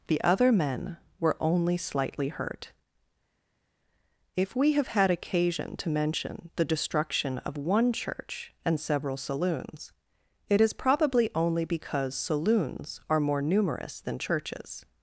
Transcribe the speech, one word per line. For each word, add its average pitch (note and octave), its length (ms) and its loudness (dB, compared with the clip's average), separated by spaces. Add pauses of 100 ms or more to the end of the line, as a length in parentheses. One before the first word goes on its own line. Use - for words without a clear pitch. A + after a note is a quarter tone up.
The D3+ 140 2
other G3+ 300 4
men D#3+ 460 0 (220)
were E3 200 2
only E3+ 380 2
slightly C#3 520 -2
hurt. - 420 -8 (1600)
If F#3+ 200 0
we D4 180 4
have C#4 160 2
had G3 220 4
occasion F3 680 0
to - 120 -4
mention D3+ 680 -2
the G3+ 100 2
destruction D3+ 760 -2
of C#3+ 180 -6
one G#3 340 2
church - 640 -8 (100)
and D#3+ 160 2
several C#3 380 -2
saloons, D3 760 -4 (580)
it G3+ 120 6
is A3 120 4
probably C4+ 640 2
only E3 300 2
because C#3 500 -2
saloons - 960 0
are D#3 100 4
more C#3+ 220 2
numerous E3 600 0
than B2+ 160 -4
churches. - 680 -6 (180)